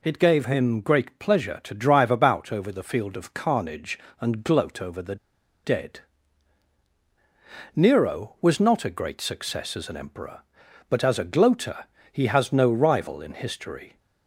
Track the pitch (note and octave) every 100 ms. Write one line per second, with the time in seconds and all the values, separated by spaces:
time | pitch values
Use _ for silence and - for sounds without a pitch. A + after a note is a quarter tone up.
0 | D#3+ D#3 F3 D#3 B2 C3+ B2 A2+ G2+ D3
1 | - _ - G3+ G2 D#2 - G#2 B2+ C#3+
2 | A#2+ A#2+ C#3 G2 - G#2+ G2 F#2+ - B2+
3 | G2+ G2 - - - C3 B2 D3+ - -
4 | - _ A#2+ A2 A2 D#3 F#2+ - F#2 F2
5 | F2+ G2+ _ _ _ _ - A2 - -
6 | _ _ _ _ _ _ _ _ _ _
7 | _ _ _ _ _ - - - F#3+ C4+
8 | A2 D2+ G#2+ _ E3+ D#3 G#3 A3+ - E2+
9 | D#2+ - - F2 - - - - - D2+
10 | C#2+ - C#2 - _ _ _ - _ C3
11 | C3+ A#2 F2+ C#3+ A#3 A#3+ - - - _
12 | _ - A#2+ C#3 B2 C3+ B2+ A#2 D#3 B2
13 | D2+ C#2+ D#2 - A#2+ - - C2+ - _
14 | _ _